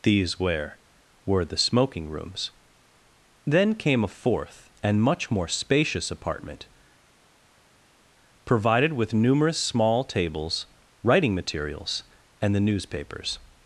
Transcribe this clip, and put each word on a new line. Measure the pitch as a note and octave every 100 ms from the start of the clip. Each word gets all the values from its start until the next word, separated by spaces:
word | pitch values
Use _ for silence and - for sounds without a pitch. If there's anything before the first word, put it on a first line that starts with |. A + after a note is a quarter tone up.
These | A2 G2+ F2+ -
were | F#2 D#2+ D2 - _ _ _ _ -
were | G2
the | D#2+ -
smoking | - A#2+ C3+ - D#2
rooms. | D2+ D#2 F#2+ - _ _ _ _ _ _ _ _ _ -
Then | D#3+ G#3 A3
came | D3+ B2+
a | G2+
fourth | - B2+ F#2 C#2 - - _
and | G#2 G#2
much | A#2+ F3 -
more | G2+ E2
spacious | - - C#3 D3+ F2+ -
apartment, | E2 - - - - - _ _ _ _ _ _ _ _ _ _ _ _ _ _ _ _ _
provided | - A#2 A2 A#2 D3+
with | C#3 G#2+
numerous | A2 A#2+ C#3 D#3 D#3+
small | - A#2+ A2 A#2
tables, | B2+ G#2 E2+ D#2 D#2 - - _ _ _
writing | A2 E3 C#3+
materials, | F#2 - D#2 D2+ D2 - - - _ _ _
and | G#2
the | G2+
newspapers. | G#2 G2+ - D2 C#2+ - - - - _